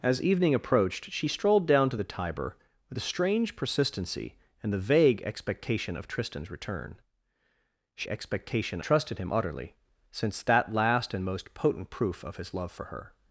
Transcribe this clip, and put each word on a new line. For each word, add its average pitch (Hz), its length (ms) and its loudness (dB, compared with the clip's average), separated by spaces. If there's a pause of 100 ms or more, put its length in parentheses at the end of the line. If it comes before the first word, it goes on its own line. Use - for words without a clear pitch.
As 127 180 2
evening 175 340 4
approached 110 560 2
she - 160 -4
strolled 202 400 2
down 139 220 6
to 123 80 -4
the 101 100 -2
Tiber, 80 520 -6 (320)
with 123 80 -8
a 120 40 -4
strange 208 540 0
persistency 101 840 -2 (260)
and 104 100 0
the 101 60 0
vague 127 440 6
expectation 101 760 -4
of - 100 -8
Tristan's - 440 -6
return. - 500 -10 (960)
She - 140 -10
expectation - 760 -4
trusted 147 400 0
him 92 140 -4
utterly, 76 440 -2 (360)
since - 300 -4
that 117 320 4
last 117 400 2
and 95 100 -2
most 92 300 -4
potent - 360 -2
proof - 340 -4
of 87 120 -8
his - 180 -10
love 90 180 -4
for - 140 -12
her. - 280 -12 (180)